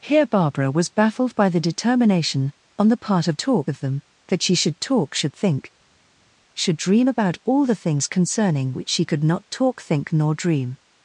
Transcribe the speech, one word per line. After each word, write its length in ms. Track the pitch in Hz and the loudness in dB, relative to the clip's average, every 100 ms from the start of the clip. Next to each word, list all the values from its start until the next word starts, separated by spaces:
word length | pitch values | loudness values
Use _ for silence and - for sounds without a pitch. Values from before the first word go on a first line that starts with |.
Here 220 | - 302 | 2 2
Barbara 460 | 285 202 156 143 135 | 4 2 0 0 0
was 180 | 147 175 | 0 0
baffled 460 | - 214 - 254 | 2 0 0 -2
by 140 | - 196 | 2 0
the 100 | 170 | 2
determination 920 | 165 - 233 254 226 185 147 139 135 _ _ - | -2 -2 0 2 4 2 0 -2 -4 _ _ 0
on 100 | 214 | 2
the 80 | 240 | 2
part 300 | - 185 170 | 0 0 0
of 120 | 151 | -2
talk 320 | - 226 143 | 0 0 -2
of 100 | 139 | -6
them 220 | 135 139 _ _ - | -4 -6 _ _ -4
that 140 | 180 | -4
she 120 | - | 0
should 280 | 175 170 151 | 0 0 -4
talk, 320 | - 262 143 | -2 -2 -2
should 200 | - 151 | -4 -6
think, 380 | - 202 135 - _ _ _ _ _ _ _ _ | -2 -2 -2 -4 _ _ _ _ _ _ _ _
should 220 | - - 156 | -6 -2 -2
dream 320 | 180 214 254 | 2 2 2
about 300 | 247 196 165 | 2 -2 -2
all 220 | - 269 262 | 0 0 2
the 100 | 202 | 0
things 320 | 175 147 - | 0 -2 0
concerning 640 | 185 175 - 196 143 131 | 0 0 0 0 0 -2
which 180 | 127 - | -6 -6
she 160 | - 170 | -4 -2
could 160 | 147 | 0
not 260 | 156 175 _ | 0 0 _
talk, 280 | - 262 - | -2 -2 -2
think 320 | - 151 143 | -4 -4 0
nor 220 | 156 151 | 0 0
dream. 440 | 156 180 151 127 131 _ _ | 0 0 -2 -2 -10 _ _